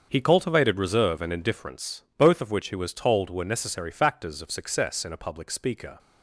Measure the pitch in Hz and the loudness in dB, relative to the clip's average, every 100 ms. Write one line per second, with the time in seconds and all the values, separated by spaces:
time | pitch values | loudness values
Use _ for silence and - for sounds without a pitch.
0 | _ 139 139 180 - 160 120 95 92 110 | _ -2 4 4 4 2 4 2 0 2
1 | 101 78 82 85 85 - - 64 - - | 2 0 -4 -2 -2 -4 -10 -12 -12 -12
2 | _ - 151 - 104 101 - 95 87 - | _ 6 6 6 -2 -4 -4 -6 -6 -2
3 | 123 107 90 90 90 117 104 - 85 - | 2 2 2 -4 -4 -4 -4 -6 -8 0
4 | 151 - 85 73 82 - - - 95 - | 0 0 -10 -10 -10 -10 -6 -4 -2 -4
5 | 87 78 - 80 82 - 131 113 73 - | -8 -8 -10 -10 -10 -6 -6 -6 -12 -16
6 | _ _ | _ _